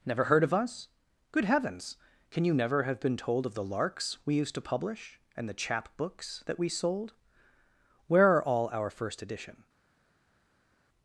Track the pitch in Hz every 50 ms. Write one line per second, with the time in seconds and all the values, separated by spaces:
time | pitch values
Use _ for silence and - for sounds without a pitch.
0 | _ 131 117 120 131 - 151 156 160 135 175 202 240 240 - - - _ _ _
1 | _ _ _ _ _ _ - 311 233 185 254 294 254 113 90 90 - - - _
2 | _ _ _ _ _ _ - 165 170 175 160 131 117 117 139 143 127 131 131 -
3 | - 131 123 113 - - 120 127 131 123 104 107 98 98 98 101 143 190 - -
4 | - - - - _ 147 147 147 147 - - 135 - - 131 120 170 202 226 -
5 | - - - _ _ _ _ - 120 107 98 - - - 120 113 - - _ -
6 | 147 190 - - - - - - - - 165 - 175 170 - - - 175 185 202
7 | 220 220 _ _ _ _ _ _ _ _ _ _ _ _ _ _ _ _ _ _
8 | _ - 165 180 196 196 175 151 - 143 123 117 117 113 117 110 107 101 - -
9 | 117 107 - - 104 98 113 101 - - - - - _ _ _ _ _ _ _
10 | _ _ _ _ _ _ _ _ _ _ _ _ _ _ _ _ _ _ _ _